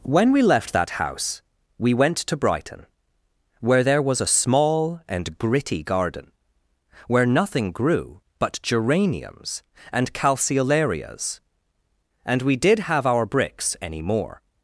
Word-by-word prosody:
When 175 - +4
we 280 0 +5
left 225 - +3
that - - +1
house - - -4 0.3
we 120 +2 +2
went 140 +7 +3
to 165 - -2
Brighton, 140 -6 -3 0.7
where 125 +2 +4
there 140 +3 +3
was 135 -3 0
a - - -1
small 160 +5 +3
and 90 -3 -6
gritty 115 - -2
garden, 95 -1 -3 0.7
where 125 +1 +3
nothing 125 - +1
grew 80 - -2 0.2
but - - -3
geraniums 140 - -1 0.3
and 125 +2 -1
calceolarias. 140 +2 0 0.8
And 125 +2 -1
we 135 0 +2
did 210 - +4
have 160 -8 -1
our 120 -2 +2
bricks 100 - -1
any 80 -2 -8
more. 100 +2 -4
130 Hz, 130 wpm, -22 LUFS, 115-155 Hz, 0.8 s, we